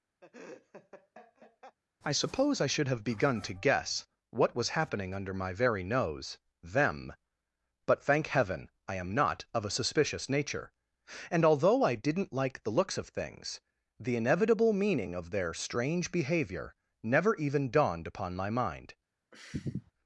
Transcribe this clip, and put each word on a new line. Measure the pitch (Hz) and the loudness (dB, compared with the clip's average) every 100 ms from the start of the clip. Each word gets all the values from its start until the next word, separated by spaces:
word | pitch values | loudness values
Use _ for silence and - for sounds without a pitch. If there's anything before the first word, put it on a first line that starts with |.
| _ _ 170 240 214 - _ 190 _ 196 _ 226 226 _ - _ 269 _ _ _ | _ _ -20 -18 -16 -16 _ -20 _ -20 _ -20 -20 _ -20 _ -20 _ _ _
I | 156 | -4
suppose | 139 156 - 285 277 | -2 -2 2 2 2
I | 143 | 0
should | - 139 | 0 0
have | 120 | 0
begun | 110 107 143 113 | -2 2 2 2
to | - | -4
guess | 95 135 101 - - - _ _ | 0 2 2 0 -8 -8 _ _
what | 113 151 120 | 0 2 2
was | 117 | -2
happening | 160 160 104 95 | 0 -2 -2 -4
under | 95 98 | -6 -6
my | 95 92 | -4 -4
very | 92 123 104 | 2 2 2
nose | 90 127 95 71 - - _ _ | 0 0 0 -4 -10 -14 _ _
them, | 85 110 135 71 65 - _ _ _ _ _ _ - | -2 2 2 0 -10 -16 _ _ _ _ _ _ 2
but | 127 | 2
thank | - 147 147 | 6 2 4
Heaven | 143 104 80 62 _ - | 0 0 -2 -8 _ -10
I | 95 | -8
am | 90 | -4
not | 113 113 80 - | 0 0 -2 -4
of | 117 | -4
a | 101 | -2
suspicious | - 120 - 143 90 - | -2 0 0 0 -2 -4
nature, | 139 139 76 - _ _ _ - - - | -4 -4 -8 -10 _ _ _ -18 -16 -2
and | 170 | 4
although | 160 147 170 262 | 6 6 6 4
I | 208 | 2
didn't | 117 143 165 196 | 2 0 0 -2
like | 127 135 - | -2 -4 -4
the | 113 | 0
looks | 117 190 - | 0 0 -4
of | 95 | -6
things, | - 76 - - - _ _ _ _ | -8 -8 -8 -12 -12 _ _ _ _
the | 117 120 | -4 0
inevitable | 113 170 220 214 226 | 2 2 4 4 4
meaning | 196 208 151 90 | 4 2 0 -2
of | 90 87 | -6 -4
their | 101 85 | -2 -2
strange | 78 - 120 131 175 165 | -4 -4 -2 0 -2 -2
behavior | 180 131 170 110 87 58 _ _ _ | -2 0 0 0 -6 -10 _ _ _
never | 110 135 196 214 | 2 4 4 0
even | 143 143 135 | 0 0 2
dawned | 147 127 85 80 | 2 2 -2 -8
upon | - 92 | -8 -6
my | 90 98 | -4 -2
mind. | 120 107 67 62 - _ _ _ - - - - - _ _ | -2 -2 -6 -16 -20 _ _ _ -20 -10 -8 -6 -8 _ _